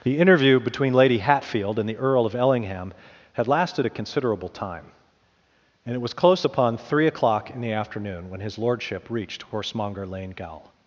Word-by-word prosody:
The 130 +2 0
interview 165 -7 +7
between 125 +2 -1
Lady 130 -2 +6
Hatfield 115 -5 0
and 110 -1 -1
the 110 0 -6
Earl 130 -2 +2
of 110 - -4
Ellingham 110 -8 -1 0.4
had 120 -1 -2
lasted 170 +1 +1
a 115 - -1
considerable 110 -4 -4
time; - - -10 1.0
and 120 - -6
it 125 - -4
was 120 -1 -5
close 180 0 +4
upon 120 -3 +1
three 145 +7 +2
o'clock 105 -8 0
in 125 - -12
the 115 -2 -4
afternoon 105 -4 -7
when 95 0 -12
his 105 +1 -9
lordship 120 +1 -4
reached 115 -4 -7
Horsemonger 105 -2 -7
Lane 95 0 -11
Gaol. 80 -5 -15
115 Hz, 175 wpm, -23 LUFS, 105-130 Hz, 1.0 s, interview